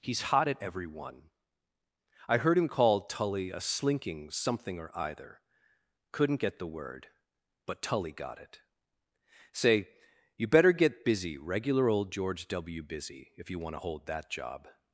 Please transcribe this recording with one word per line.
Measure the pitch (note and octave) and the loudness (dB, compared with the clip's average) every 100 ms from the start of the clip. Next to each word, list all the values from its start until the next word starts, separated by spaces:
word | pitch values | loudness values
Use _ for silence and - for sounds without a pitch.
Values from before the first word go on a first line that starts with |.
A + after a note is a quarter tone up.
He's | - A#2 | -4 -4
hot | - C#3 D3 | 2 2 2
at | C3+ | -2
every | G2 F2+ E2+ | -6 -6 -8
one. | D#2 C2+ B1+ D#2+ _ _ _ _ _ _ _ _ _ - | -10 -14 -16 -20 _ _ _ _ _ _ _ _ _ 0
I | A#2 | 2
heard | D3+ F3 | 4 4
him | E3 | 2
call | - A#2+ G2+ | 4 6 6
Tully | - - G#2 G2 F#2 | 0 -4 -2 -2 -4
a | F2 | -4
slinking | - - C#3 C#3+ G#2 D#2 D2+ | -4 0 0 0 -4 -8 -8
something | - - A#2+ - F2 | -4 -2 -2 -4 -8
or | D#2+ F2+ | -8 -6
either; | D2+ D2+ C2+ - _ _ _ _ _ _ _ | -6 -6 -16 -20 _ _ _ _ _ _ _
couldn't | - D3 C#3+ | -2 0 0
get | G2+ - | -4 -4
the | F2 | -10
word, | D#2+ C2+ C2 - _ _ _ _ _ - | -8 -10 -14 -18 _ _ _ _ _ -10
but | F#2+ | -8
Tully | - A2 E2 | -2 -2 -2
got | D2 C2+ A#1 | -8 -12 -12
it. | - - _ _ _ _ _ _ _ - - | -18 -20 _ _ _ _ _ _ _ -20 -12
Say, | - B2 A2 F#2+ _ _ _ _ - | 2 6 6 2 _ _ _ _ -8
you | A2+ | 6
better | D#3 F3+ | 8 8
get | E3+ D#3+ - | 6 2 4
busy | B2 G#2+ F2 C#2+ | 0 0 0 -8
regular | D#2 G2 B2 C3 B2+ | -4 -4 0 2 4
old | G#2 G2 | 2 0
George | G2 F#2+ F2+ - | -2 -4 -4 -6
W. | F#2 E2 E2 | -6 -6 -10
Busy | D2+ D#2 - C2+ - - | -8 -10 -10 -14 -20 -18
if | E2+ | -10
you | F2+ | -8
want | E2 D#2 | -6 -6
to | |
hold | F2 D2+ D2+ | -6 -8 -6
that | D#2 - | -8 -8
job." | - A#1+ C2+ - _ _ | -10 -8 -10 -16 _ _